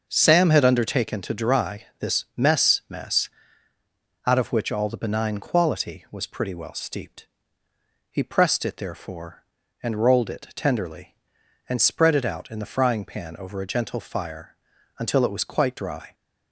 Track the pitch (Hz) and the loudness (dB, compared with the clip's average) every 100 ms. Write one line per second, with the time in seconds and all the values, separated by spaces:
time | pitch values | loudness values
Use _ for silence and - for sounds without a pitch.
0 | _ - - 165 180 156 127 123 113 139 | _ 2 6 6 8 8 6 4 2 0
1 | 110 107 - 110 117 131 87 104 - _ | -2 -4 -6 -2 2 2 0 -6 -14 _
2 | 101 - - - 139 160 - - _ 87 | -4 -4 -6 0 2 2 2 0 _ -12
3 | 85 - - _ _ _ _ _ _ _ | -4 -4 -4 _ _ _ _ _ _ _
4 | _ _ - 127 117 113 - 107 107 104 | _ _ 0 2 2 -2 -2 -2 -4 -4
5 | 107 107 110 104 - 175 170 110 - 82 | -4 -2 -2 -4 0 2 2 0 -6 -10
6 | _ 101 - - 98 87 80 - - 107 | _ -12 -12 -6 -6 -6 -10 -12 -10 -10
7 | 80 - _ _ _ _ _ _ _ _ | -10 -18 _ _ _ _ _ _ _ _
8 | _ - 127 - 175 - 107 - 95 85 | _ -4 0 2 2 2 -4 -6 -8 -8
9 | - 87 85 - _ _ _ _ 120 107 | -10 -10 -10 -14 _ _ _ _ -6 2
10 | 117 127 113 82 - - 147 120 85 80 | 4 4 2 -8 -12 -2 0 0 -4 -10
11 | - _ _ _ _ _ _ 127 - - | -18 _ _ _ _ _ _ 0 0 4
12 | 160 151 120 82 - 107 104 - 127 113 | 4 4 0 -6 -8 -8 -4 0 0 0
13 | 98 107 82 85 95 98 95 120 113 117 | -4 -8 -10 -10 -8 -8 -4 -4 -4 -8
14 | - 101 82 80 - _ _ _ _ - | -4 -6 -4 -10 -16 _ _ _ _ -8
15 | 117 139 120 101 - - 131 - 92 78 | 0 2 2 -2 -4 0 0 -2 -8 -8
16 | - _ _ _ _ | -12 _ _ _ _